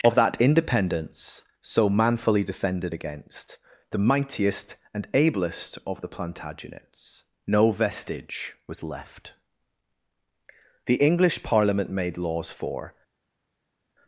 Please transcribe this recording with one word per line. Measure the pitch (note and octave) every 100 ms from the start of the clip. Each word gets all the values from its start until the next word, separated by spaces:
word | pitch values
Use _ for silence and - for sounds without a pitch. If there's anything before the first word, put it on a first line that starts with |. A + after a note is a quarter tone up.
Of | A#2+
that | A#2+ A2+ -
independence, | B2+ D3+ D#3+ A#2+ F#2 E2+ D#2 - - - _ _
so | - - G#2
manfully | G2+ A2+ A#2 - G#2
defended | G2 - F#2+ F#2 E2+
against | E2+ D#2 D2 - - - - _ _ _
the | G2+
mightiest | G#2 C3+ C3+ - G2+ - - - _
and | G#2+ F#2+
ablest | C3+ D#3+ - D#2+ - - - -
of | F#2+
the | F2
Plantagenets, | - F2 E2+ D#2 D#2 - - _ - - - _ _ -
no | G#2+ A2+
vestige | G#2 G#2+ - - D2+ C2+ - - - -
was | D#2+
left. | D#2+ C#2+ - - - _ _ _ _ _ _ _ _ _ _ _ _ _ _ _
The | - B2+
English | D3 E3+ F3+ -
Parliament | - A2 G#2 G2+ -
made | F#2+ F2+ F2
laws | F2 E2 E2
for | - C#2+ C2+ - _ _ _ _ _ _ _ _ _ _ _